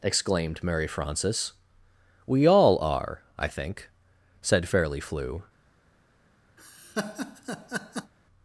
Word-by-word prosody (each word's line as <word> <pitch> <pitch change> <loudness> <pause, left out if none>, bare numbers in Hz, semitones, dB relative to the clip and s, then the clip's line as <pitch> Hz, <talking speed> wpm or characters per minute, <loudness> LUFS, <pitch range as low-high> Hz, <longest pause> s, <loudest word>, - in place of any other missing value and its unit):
exclaimed 80 -4 0
Mary 80 -3 -1
Frances. 75 0 -2 0.7
"We 135 +3 +4
all 195 +3 +9
are, 75 -1 -3 0.2
I - - -1
think," - - -9 0.5
said 90 -2 +3
Fairly 75 -5 0
Flew. 65 - -7
80 Hz, 80 wpm, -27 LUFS, 80-95 Hz, 0.7 s, all